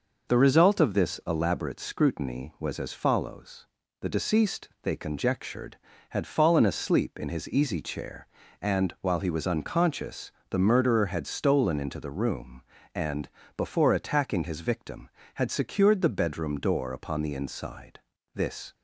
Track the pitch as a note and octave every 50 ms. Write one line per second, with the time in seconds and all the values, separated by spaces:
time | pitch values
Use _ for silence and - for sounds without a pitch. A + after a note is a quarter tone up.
0 | _ _ _ _ _ _ B2 A#2+ C3+ C#3 C3 D#3+ E3+ G3 G#3 - E3 A2+ F#2 G2+
1 | F2+ - - - _ - E2+ D#2 E2 F2 F2+ - D2+ C#2+ - - - - - -
2 | D3+ C#3+ - - D2 B1+ B1 B1+ C2 - _ _ D#2 D2+ C2+ - C#2 C2 - -
3 | - C#3 B2 F#2+ C#2 A1+ G#1+ - - - - - - _ _ _ _ _ _ _
4 | - F2 D2+ G2+ - - - A3 A3+ F#3+ - - - _ _ _ _ G2 D#2+ C#2+
5 | - D#2 D2+ C#2+ - B2 B2+ - - - - - A#1 A#1 - _ _ - - -
6 | _ _ - G#2+ E2+ - - - D3+ E3 E3+ D#3 A#2 G2 - - - - F3+ C3+
7 | D2+ - _ - E2 D2 E2 D#2+ - - - C#3 D3 B2 A2 D#2 - - - -
8 | G#1+ - - B1 - _ _ - - - - _ - G#2 G2 F#2+ F#2+ F2 - _
9 | - F#2 F2+ E2 F#2+ F2+ D#2+ D#2+ - F#2 F2 D#2 C#2+ - - E3+ F3 E3+ - -
10 | C#2+ A1+ - - - - _ _ _ _ - F#2 F#2+ G#2 A#2 B2+ A#2+ B2+ A#2 A2
11 | G#2 F2 F#2 E2+ D2+ - - - - C#3+ C#3+ C#3+ A#2+ F#2 D#2 D2 C#2+ C#2 - D#2
12 | C#2 C#2 D2 E2+ A#2 A#2+ E2+ B1 A#1+ B1+ B1+ B1+ _ _ _ - - _ _ F#2+
13 | D#2+ D2+ C#2+ D2 C#2+ - _ - - - _ - F#2 - - E3 D#3 C3 G2+ E2+
14 | - - - D3 C3+ - - F2+ D#2 D#2 D#2+ D2+ E2 A2+ A#2 _ _ - B1+ G#1+
15 | - - _ _ - - _ - C3 A2+ - - C3 - - - G3 G#3 G#3+ F#3
16 | F3+ - G2+ F2+ F2+ E2 D2+ E2 D#2+ D2+ D2 C#2 - G2+ F2+ D2 C2 B1+ C2 C2
17 | - - D#2 D2+ D2+ D2+ C#2+ C2+ C#2 C2+ - - - C2 A#1+ A#1+ A#1 A1+ _ -
18 | _ _ _ _ _ _ _ G2+ F2+ C2+ - - - - _ _